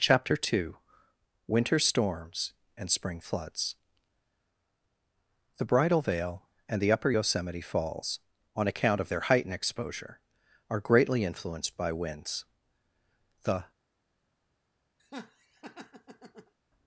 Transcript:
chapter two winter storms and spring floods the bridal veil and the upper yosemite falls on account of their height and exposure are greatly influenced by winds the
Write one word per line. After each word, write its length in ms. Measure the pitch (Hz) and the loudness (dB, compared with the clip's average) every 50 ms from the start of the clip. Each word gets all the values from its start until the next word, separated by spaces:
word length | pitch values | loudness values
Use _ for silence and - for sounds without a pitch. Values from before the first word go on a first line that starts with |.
chapter 340 | - - 135 - - - 156 | 6 6 4 4 6 0 -2
two 420 | 151 - - - 98 85 78 69 - _ _ _ _ _ _ _ _ _ _ _ _ _ | -2 0 0 0 0 -2 -4 -10 -16 _ _ _ _ _ _ _ _ _ _ _ _ _
winter 320 | - 104 117 120 - 160 | 0 0 0 2 2 2
storms 760 | 151 - - - 127 110 98 85 87 82 82 - - - - _ _ _ _ _ | 2 2 2 2 2 0 0 -2 -6 -12 -12 -8 -8 -8 -8 _ _ _ _ _
and 140 | - 95 90 | -12 -4 -4
spring 300 | - - - 92 85 85 | -4 -4 -4 -8 -8 -8
floods 560 | - - - 90 80 78 _ - - - - _ _ _ _ _ _ _ _ _ _ _ _ _ _ _ _ _ _ _ _ _ _ _ _ _ _ _ _ _ _ _ _ _ _ _ _ - | -6 -6 -6 -6 -6 -8 _ -8 -8 -8 -8 _ _ _ _ _ _ _ _ _ _ _ _ _ _ _ _ _ _ _ _ _ _ _ _ _ _ _ _ _ _ _ _ _ _ _ _ -6
the 60 | 123 | 0
bridal 360 | 113 127 127 151 170 175 160 | 2 4 4 4 4 2 2
veil 460 | 135 - 90 85 85 90 90 92 _ _ _ _ _ | 2 0 -2 -2 -2 -4 -6 -10 _ _ _ _ _
and 140 | - 113 101 | -4 -2 0
the 100 | 101 101 | 4 4
upper 200 | 110 - - 143 | 4 4 4 2
yosemite 520 | 120 107 107 - - 98 87 90 87 87 | 2 2 0 0 -2 -2 -2 -4 -8 -8
falls 600 | 85 - - 92 80 80 78 76 - - - - _ _ _ _ _ _ _ | -10 -2 -2 -2 0 0 -6 -8 -8 -8 -10 -10 _ _ _ _ _ _ _
on 140 | 117 104 101 | 0 0 0
account 320 | - - - 117 104 98 | 0 2 2 2 2 2
of 80 | 92 - | 0 -2
their 180 | 92 85 - | -2 -4 4
height 180 | - 131 127 - | 4 4 4 4
and 80 | - | -2
exposure 680 | 92 - - - - - - 76 - - - - - _ _ _ _ _ _ _ _ _ _ _ | -8 -6 -6 -6 -6 -6 -8 -8 -8 -10 -12 -14 -18 _ _ _ _ _ _ _ _ _ _ _
are 80 | 110 104 | -4 -4
greatly 460 | 101 - 117 120 139 135 127 120 104 | 4 8 8 8 8 6 2 0 0
influenced 520 | 87 87 - - 90 82 80 - - _ | -2 -4 -6 -8 -8 -6 -6 -6 -8 _
by 140 | - 90 85 | -4 -4 -2
winds 540 | 82 82 87 80 76 73 - - - - - _ _ _ _ _ _ _ _ _ _ _ _ _ _ _ _ _ _ _ | -2 -2 -4 -6 -6 -8 -10 -10 -10 -10 -12 _ _ _ _ _ _ _ _ _ _ _ _ _ _ _ _ _ _ _
the 220 | _ - 95 92 90 - _ _ _ _ _ _ _ _ _ _ _ _ _ _ _ _ _ _ _ _ _ _ _ _ _ _ _ _ 277 247 - - _ _ _ _ _ _ - - - 349 - _ - - _ - 269 _ 254 - _ 440 - _ _ _ _ _ _ _ _ | _ -2 -2 -2 -4 -12 _ _ _ _ _ _ _ _ _ _ _ _ _ _ _ _ _ _ _ _ _ _ _ _ _ _ _ _ -14 -14 -14 -14 _ _ _ _ _ _ -20 -20 -18 -18 -20 _ -20 -20 _ -20 -20 _ -20 -20 _ -20 -20 _ _ _ _ _ _ _ _